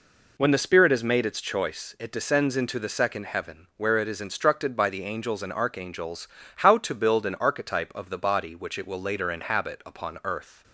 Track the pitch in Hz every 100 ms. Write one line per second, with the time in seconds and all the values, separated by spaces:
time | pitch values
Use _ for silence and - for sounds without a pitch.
0 | _ _ _ - 143 139 - 185 175 127
1 | 117 120 110 - - 101 85 - - -
2 | 117 110 - 143 143 131 123 123 104 -
3 | 120 107 101 98 87 80 82 - 107 110
4 | 107 98 98 - 156 151 139 117 101 98
5 | 95 110 117 104 95 92 120 - 90 87
6 | 82 85 - - - - 185 226 - 117
7 | 110 113 101 92 127 - - 90 82 -
8 | 95 92 101 101 85 85 90 - 90 92
9 | 95 101 90 85 - 107 80 - - -
10 | 85 80 95 82 - - _